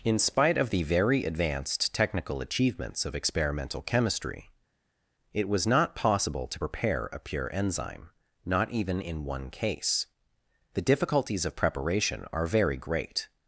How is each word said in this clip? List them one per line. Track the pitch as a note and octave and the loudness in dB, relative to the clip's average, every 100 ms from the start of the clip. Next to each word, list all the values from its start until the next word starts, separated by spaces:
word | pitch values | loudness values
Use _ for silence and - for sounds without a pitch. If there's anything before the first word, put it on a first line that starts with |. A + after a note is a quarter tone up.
In | A#2 A2 | 2 2
spite | - - D3+ D3 | 2 4 4 4
of | B2+ | 2
the | F#2 | 0
very | D#2 E2+ G#2+ C3+ | 4 4 4 4
advanced | - E2 E2 C#2 C#2 - - | 0 0 0 0 -4 -4 -2
technical | - G#2+ F#2 - C#2 | 0 0 0 -2 -4
achievements | B1 - B2+ - A1+ - | -2 2 2 0 -6 -4
of | D2+ | -4
experimental | C#2 - E2+ D2 D2 C2+ C2+ | -2 -2 0 0 0 -4 -6
chemistry, | - A#2+ A2+ - - - - _ _ _ _ _ _ _ _ | 0 2 2 0 -4 -8 -14 _ _ _ _ _ _ _ _
it | - G2 | -2 2
was | G2+ G#2+ | 2 4
not | C3 E3+ - | 2 2 0
possible | A2+ G2+ - C2+ B1+ | 2 2 0 -4 -6
to | - | -6
prepare | - - A2 C#2 G#1 | -6 -2 0 0 -4
a | - | -10
pure | - D2 C2 | -6 -6 -4
enzyme, | F#2+ G2 E2+ G#1 G1+ - _ _ _ | -2 -2 -2 -6 -10 -18 _ _ _
not | - F#2 G#2+ | -2 0 0
even | A#2 F#2 F#2 | -2 0 -2
in | E2+ D#2 | -2 -6
one | C#2+ C2+ C2+ | -4 -4 -6
case. | - A2 D#2 - - - _ _ _ _ _ _ | -4 -4 -2 -2 -2 -4 _ _ _ _ _ _
The | - | -2
difficulties | F2+ C3+ - D3 - G2 | 2 2 4 0 0 -2
of | D#2+ | -2
preparation | - E2+ C#2+ D2 G2+ - G#1+ G1+ | 0 0 0 0 0 0 -4 -6
are | - E2 | -2 2
very | A2 F2 C2+ | 4 4 0
great. | D#2+ E2 - - - _ | -2 -4 -2 -6 -8 _